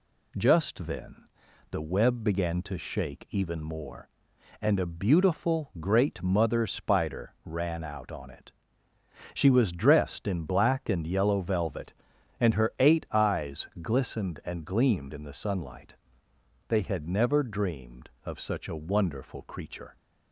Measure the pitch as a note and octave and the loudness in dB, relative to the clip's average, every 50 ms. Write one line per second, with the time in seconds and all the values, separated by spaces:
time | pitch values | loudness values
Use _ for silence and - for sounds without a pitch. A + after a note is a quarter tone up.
0 | _ _ _ _ _ _ _ G#2 F#2+ B2 D#3 E3+ D#3 - - - E2 D#2 D2 B1+ | _ _ _ _ _ _ _ 2 4 6 6 6 4 -2 -8 -8 -4 -4 -4 -6
1 | A#1 A1 - - _ _ _ _ _ _ _ _ _ _ - E2 D#2+ D#2 F2+ G2 | -6 -12 -18 -20 _ _ _ _ _ _ _ _ _ _ -6 -4 -2 0 2 4
2 | A2+ B2+ B2 A#2+ A2 G#2+ G2 F#2+ F#2 E2+ E2 F2+ - - F#2+ F2 - - - G#2 | 4 4 2 2 0 0 2 2 0 2 0 -2 -2 -2 -6 -6 -6 -4 -4 -2
3 | F2 D2 D2 - - _ - G2+ F#2+ E2+ E2 D#2+ D#2 D#2 D#2+ D#2+ D2+ C2 - - | -2 -2 -4 -10 -12 _ -2 -2 -2 0 -2 -4 -4 -6 -6 -6 -8 -8 -10 -14
4 | - _ _ _ _ _ _ _ _ - - - - G#2+ G#2 F#2+ F2+ E2+ E2 E2 | -16 _ _ _ _ _ _ _ _ -20 -14 -4 0 0 2 2 0 -2 -4 -2
5 | F#2 G#2+ D3 F3+ F3+ F#3 D#3+ - - E3+ E3 E3 D3 - _ E2 D#2 F#2 G#2 A#2 | 2 4 4 6 4 2 0 0 -2 -2 -2 -2 -4 -8 _ -6 0 2 4 4
6 | C3+ D#3 _ - F2 F#2 F#2+ G#2 A2+ A2 A#2+ A#2 A2+ - - - _ - G2+ F#2 | 4 2 _ -4 -2 0 2 2 2 2 2 0 -2 -2 -4 -8 _ 2 2 2
7 | E2 D2+ C2+ B1+ A#1 - _ _ _ - D#2 E2 F2 E2+ E2 E2 D#2+ D2+ D2 C#2+ | 2 -2 -4 -8 -12 -12 _ _ _ -8 -6 -4 -2 -2 -2 -4 -6 -6 -8 -10
8 | C2+ - E2 C#2+ C2+ C2 C2 - _ - _ _ _ _ _ _ _ _ _ _ | -10 -10 -10 -12 -10 -14 -16 -18 _ -20 _ _ _ _ _ _ _ _ _ _
9 | _ _ _ - - - - - - C#3 B2+ B2 A#2 F2+ E2+ F2 G2+ C3 D#3 D3 | _ _ _ -20 -20 -14 -6 2 4 6 6 6 4 2 0 2 4 6 6 6
10 | D#2+ - - - _ G#2 F#2 E2+ D#2+ D2+ F2+ F#2+ G#2+ B2 C3+ C3+ _ - F#2+ E2+ | 4 0 -6 -8 _ -4 -2 -2 -2 0 2 2 4 2 0 -2 _ -2 -2 -2
11 | D#2 E2 F2+ F#2+ G2 G#2 G#2 G2 F2+ F2+ F#2+ F2 E2+ D#2+ D2 D2+ - - _ _ | 0 0 0 2 2 2 2 0 0 -2 -2 0 0 -2 -4 -8 -12 -12 _ _
12 | _ _ _ _ _ _ _ _ A#2+ A#2 - A2 A2 A2 _ - B2+ D3 E3 D#3+ | _ _ _ _ _ _ _ _ 2 2 4 4 0 0 _ 4 6 6 6 4
13 | - _ - A2 G#2+ G#2 G2 E2 D2+ C#2+ C#2+ - - - _ F2+ E2 G2 A2 C3+ | 0 _ 2 2 4 4 2 0 -2 -4 -8 -10 -12 -12 _ -8 -4 0 0 0
14 | C3 - - A#2 G2 F#2 D#2+ - _ F2+ F2+ F2 D#2 - F#2 A2 C3 C3+ G#2+ D#2+ | 0 -2 -4 -4 -4 -4 -6 -6 _ -6 -6 -6 -6 -2 0 2 4 4 2 2
15 | C2+ C2+ D2 C#2+ D2 D2 C#2 - - G#2 G2 F#2 D#2+ B1+ B1+ - - - - _ | -2 -8 -10 -8 -10 -10 -10 -6 -4 -2 -2 -2 -4 -6 -12 -16 -18 -20 -20 _
16 | _ _ _ _ _ _ _ _ _ _ _ _ _ _ - A2 - - G2+ F2 | _ _ _ _ _ _ _ _ _ _ _ _ _ _ 0 0 0 0 -4 -4
17 | D2+ E2 F#2 G2+ A#2 A#2+ C#3+ D3 C#3+ A#2 F#2 G2+ G2+ F#2 D#2+ C2+ B1+ A#1+ A#1 B1+ | -2 -2 2 2 2 2 2 0 0 -2 -2 -2 -2 -2 -2 -6 -10 -14 -16 -18
18 | - - _ _ _ E2 D#2 - - - F#2 D#2+ - - E2+ D#2 D2+ E2 G2 G#2 | -18 -20 _ _ _ -10 -8 -8 -6 -6 -6 -6 -4 -6 -8 -6 -4 0 2 2
19 | G2+ F2 D2 C2+ C#2 - - C#2 - - - - D#2+ - - - - - - _ | 2 2 -2 -6 -12 -10 -12 -14 -12 -10 -10 -10 -10 -10 -12 -14 -14 -16 -18 _
20 | _ _ _ _ _ _ | _ _ _ _ _ _